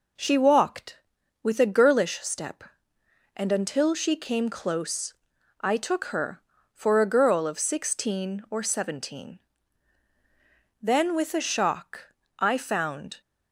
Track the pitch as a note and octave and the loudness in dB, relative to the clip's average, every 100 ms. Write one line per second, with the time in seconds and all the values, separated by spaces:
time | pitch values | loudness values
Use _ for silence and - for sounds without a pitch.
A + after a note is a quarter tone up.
0 | _ - - C#4 C4+ C#4+ F3 - - - | _ -10 0 4 6 6 4 -4 -18 -20
1 | _ _ _ _ A3 A3+ A#3+ G3 C4 C4 | _ _ _ _ -4 2 2 6 6 6
2 | E3+ - - - D#3 - - _ _ _ | 0 -4 -8 -8 -8 -12 -20 _ _ _
3 | _ _ _ - G3 G3 G3 C4+ D#4 D#4+ | _ _ _ -6 0 0 0 2 2 2
4 | - D#4 - A#3 A#3 - F#3+ E3 D#3+ - | -2 -2 -2 -2 -2 -4 -4 -4 -4 -6
5 | - _ _ _ _ _ F#3+ A3+ - F4+ | -8 _ _ _ _ _ -2 -2 -2 -4
6 | - E3+ C3+ F3 _ _ _ _ A3 G#3+ | -2 -4 -6 -10 _ _ _ _ 2 2
7 | G#3 A#3 C4+ F3 D#3+ D#3 - D#4 - - | 4 4 4 2 0 -4 -4 -4 -4 -4
8 | A3+ F#3+ F#3+ G3 - A3 A3 - E3+ D3 | -4 -4 -6 -8 -8 -6 -4 -4 -6 -8
9 | - C#3 - F3+ _ _ _ _ _ _ | -12 -14 -16 -20 _ _ _ _ _ _
10 | _ _ _ _ _ _ _ _ A3 C4 | _ _ _ _ _ _ _ _ 0 2
11 | E4+ D#4+ D#4 E4 - - F3+ E3+ - - | 2 0 0 -2 -2 0 0 0 -10 -20
12 | - _ _ - G3 B3+ - F#3+ D#3+ C#3+ | -20 _ _ -2 0 0 -2 -2 -2 -6
13 | - - _ _ _ | -14 -18 _ _ _